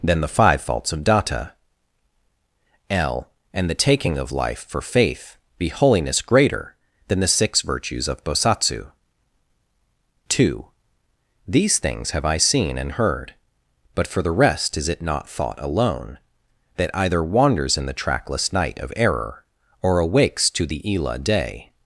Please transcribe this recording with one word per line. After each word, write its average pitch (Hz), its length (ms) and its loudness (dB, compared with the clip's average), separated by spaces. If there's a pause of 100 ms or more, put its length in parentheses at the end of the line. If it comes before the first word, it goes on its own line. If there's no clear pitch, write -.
Than 82 180 2
the 76 60 -2
Five 85 360 4
Faults 58 280 -4
of 76 120 -6
Datta; 98 500 0 (1400)
l 71 400 -2 (240)
And 92 160 0
the 80 60 0
taking 110 420 2
of 67 140 -6
life 64 360 -4
for - 140 -6
faith - 560 0 (220)
Be 85 100 -2
holiness 90 540 2
greater - 520 2 (320)
Than 95 120 2
the 95 80 2
six - 340 2
virtues 64 460 -4
of 67 160 -6
Bosatsu. 73 640 0 (1400)
Two 73 380 0 (840)
These 170 300 2
things 60 340 -4
have 78 140 -4
I 78 120 0
seen 78 420 0
and 69 140 -6
heard. 80 420 -2 (580)
But 90 140 -2
for - 160 -2
the 85 80 0
rest, 92 440 2
is 76 140 -4
it 82 140 -4
not 78 260 -4
Thought - 340 -6
alone 73 540 -2 (600)
That 87 180 -2
either 87 280 0
wanders 92 540 2
in 69 80 -4
the 67 80 -4
trackless - 580 -4
night 90 280 -2
Of - 160 -8
Error 67 480 -2 (400)
or 92 140 4
awakes 90 540 2
to 85 160 -2
the 73 200 -4
ila 67 300 -2
day? 67 540 -2 (140)